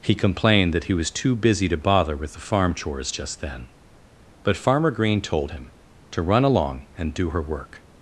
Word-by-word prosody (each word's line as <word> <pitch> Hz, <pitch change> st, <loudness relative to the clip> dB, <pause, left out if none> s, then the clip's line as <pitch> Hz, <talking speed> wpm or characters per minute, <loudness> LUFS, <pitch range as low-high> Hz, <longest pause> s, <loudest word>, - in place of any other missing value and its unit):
He 110 Hz, -, +2 dB
complained 100 Hz, -2 st, +4 dB
that 85 Hz, -, -1 dB
he 100 Hz, -, 0 dB
was 80 Hz, -3 st, -1 dB
too 130 Hz, -2 st, 0 dB
busy 105 Hz, -4 st, +2 dB
to 85 Hz, -, 0 dB
bother 90 Hz, -2 st, +2 dB
with 75 Hz, 0 st, -9 dB
the -, -, -16 dB
farm 95 Hz, -5 st, +1 dB
chores 75 Hz, -6 st, -5 dB
just -, -, -6 dB
then. -, -, -10 dB, 0.7 s
But -, -, +2 dB
Farmer 145 Hz, +5 st, +2 dB
Green 110 Hz, -3 st, +1 dB
told -, -, -3 dB
him -, -, -14 dB, 0.4 s
to 90 Hz, -, -3 dB
run 105 Hz, +10 st, +4 dB
along 70 Hz, -, +1 dB
and 80 Hz, -4 st, -5 dB
do 90 Hz, -3 st, -2 dB
her 85 Hz, 0 st, -2 dB
work. 75 Hz, -3 st, -10 dB
90 Hz, 200 wpm, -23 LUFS, 80-105 Hz, 0.7 s, complained